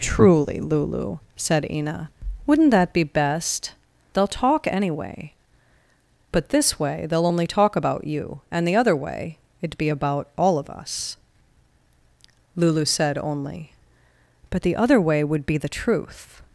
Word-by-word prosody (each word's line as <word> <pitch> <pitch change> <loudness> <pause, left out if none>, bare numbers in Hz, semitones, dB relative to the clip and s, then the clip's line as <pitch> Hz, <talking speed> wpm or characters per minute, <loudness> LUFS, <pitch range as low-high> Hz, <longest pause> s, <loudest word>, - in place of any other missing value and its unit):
"Truly, 150 +4 +5
Lulu," 155 +2 -3 0.2
said 155 -4 0
Ina, 150 +1 -6 0.4
"wouldn't 300 0 +6
that 180 -5 +4
be 175 - +2
best? 150 +1 -1 0.4
They'll 195 +1 +3
talk 270 +8 +1
anyway. 165 -4 -4 1.0
But - - -1
this 295 +1 +3
way 150 +1 -3
they'll 165 +1 +1
only 170 -1 +1
talk 205 +4 +3
about 175 - -2
you, 150 -1 -7
and 170 0 -1
the 185 +5 +2
other 230 -7 +5
way 155 +2 -8 0.2
it'd 170 -3 -7
be 155 -1 -1
about 145 -1 -2
all 180 -1 +3
of 140 - -7
us." - - -7 1.4
Lulu 160 -3 +2
said 145 -1 +2
only: 145 0 -7 0.8
"But 185 - -4
the 175 -2 +1
other 240 +3 +5
way 155 -4 +2
would 150 -1 -2
be 155 -2 0
the 145 0 -6
truth." - - -4
160 Hz, 145 wpm, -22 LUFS, 150-185 Hz, 1.4 s, wouldn't